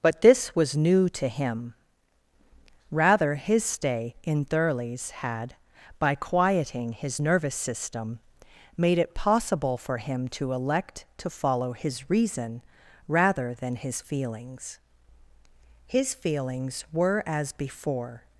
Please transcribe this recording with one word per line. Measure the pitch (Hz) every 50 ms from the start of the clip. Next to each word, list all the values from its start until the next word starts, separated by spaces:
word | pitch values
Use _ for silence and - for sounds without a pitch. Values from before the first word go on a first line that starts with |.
But | - 165 - -
this | - 226 262 - - - -
was | 170 160 135 -
new | 147 151 170 185 190 185 175
to | - - 139
him. | 123 110 139 139 123 113 113 120 120 - _ _ _ _ _ _ _ _ _ _ _ _ _ _ _ - - - - - _ _ -
Rather | 151 156 156 180 208 214 - 143 147
his | 143 - 202 214 226 214
stay | - - - - 139 123 113 117 120 - - -
in | 165 156 147 143
Thurles | - 156 160 165 165 139 120 120 117 120 123 - -
had, | - - - 120 117 113 117 127 - _ _ _ _ - - - - -
by | 156 143 143
quieting | - - - - 180 180 190 196 175 143 - - 123 120 117 113
his | - - 139 120 -
nervous | 147 156 175 180 156 139 -
system, | - - - 117 - - - - 117 113 110 117 117 _ - _ _ - - - - - - -
made | - 170 175 175
it | 170 170 - _
possible | - - 208 214 233 - - 202 147 147 131 127
for | 120 - - 131
him | 117 107 139 131 127 127 127
to | - - 143 131
elect | 131 127 127 139 147 175 190 - _ - - _ _
to | - - -
follow | - - - 139 131 123 127 123
his | 120 - - 151 123 123 - -
reason | 180 220 233 202 - 135 120 113 113 120 - - _ - - - - - -
rather | - 151 170 180 196 190 - 123 120 123
than | - 131 123 123
his | 120 - 131 120 -
feelings. | - - 147 139 135 120 110 110 120 127 131 127 - - - - _ _ _ _ _ - - - - - - - _ - _ - - - - _ -
His | - - 254 269 262 -
feelings | - - 170 151 143 131 127 127 127 131 131 127 - - _
were | 156 160 175 185 202 214 -
as | - 156 151 147 139 -
before. | - 143 135 - - - 156 139 123 120 123 117 117 _ _ _